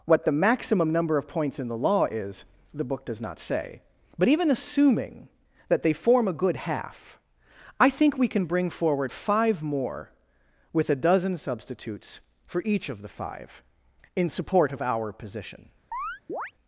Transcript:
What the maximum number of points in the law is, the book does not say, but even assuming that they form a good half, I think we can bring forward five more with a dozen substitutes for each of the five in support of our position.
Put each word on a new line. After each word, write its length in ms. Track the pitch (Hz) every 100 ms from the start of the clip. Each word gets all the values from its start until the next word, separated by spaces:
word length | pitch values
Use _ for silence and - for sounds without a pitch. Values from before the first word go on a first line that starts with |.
What 200 | - 160
the 60 | 165
maximum 600 | 147 196 240 - 196 160
number 260 | 165 165 151
of 100 | -
points 320 | 170 147 123
in 80 | 123
the 100 | 117
law 280 | 147 202
is, 400 | 156 110 101 95 - _ _
the 100 | 147
book 220 | 127 135
does 160 | - 110
not 160 | 107 -
say, 440 | - 123 - - _ _ _ -
but 100 | 196
even 240 | 311 330
assuming 760 | 269 - - 285 180 107 - 123 _ _ _ _
that 140 | 165
they 100 | 160
form 340 | 151 - 247 214
a 60 |
good 240 | 156 185 127
half, 640 | 170 135 - - - - _ _ _ - - _
I 100 | 262
think 280 | - 302 254
we 100 | 254
can 180 | 202 170
bring 240 | 175 180
forward 420 | - 165 139 135
five 500 | - - 208 226 180
more 500 | 151 143 120 73 - _ _ _ _ _ _
with 180 | 160 156
a 60 | 139
dozen 420 | 165 190 185 175
substitutes 840 | - 117 - 123 117 101 - - _ _ _
for 160 | 170
each 260 | 214 208 -
of 120 | 107
the 60 | 101
five 540 | - 90 - - - _ _ _ _ _ -
in 140 | 175
support 420 | - 156 185 143
of 100 | 135
our 300 | 127 113 110
position. 580 | 98 104 104 - - - _ _ 960 1077 1077 - 415 1077 _